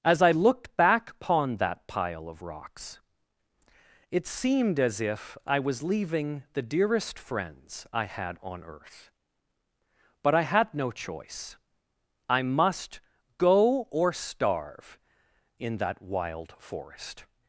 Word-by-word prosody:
As 170 +1 +5
I 175 -1 +9
looked 235 +10 +3
back 175 +7 +5
upon 150 - 0
that - - -2
pile 85 -2 -5
of 80 +1 -14
rocks, 80 -4 -13 1.1
it 180 -1 -1
seemed 255 - +1
as 115 -4 +1
if 105 0 -5
I 140 0 +2
was 140 0 -3
leaving 160 -7 -2
the 140 - -2
dearest 195 - 0
friends 65 0 -8
I - - -1
had 90 -1 -8
on 90 -1 -11
earth. 80 -3 -19 1.1
But 145 +1 +3
I 165 - +6
had 210 +3 +2
no 135 -4 -2
choice 110 - -10 0.7
I 125 +1 +4
must 160 +8 0 0.4
go 215 +7 +5
or 170 +3 +1
starve - - -4 0.6
in 115 -2 -5
that - - -4
wild 85 -4 -6
forest. - - -12
145 Hz, 125 wpm, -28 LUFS, -, 1.1 s, I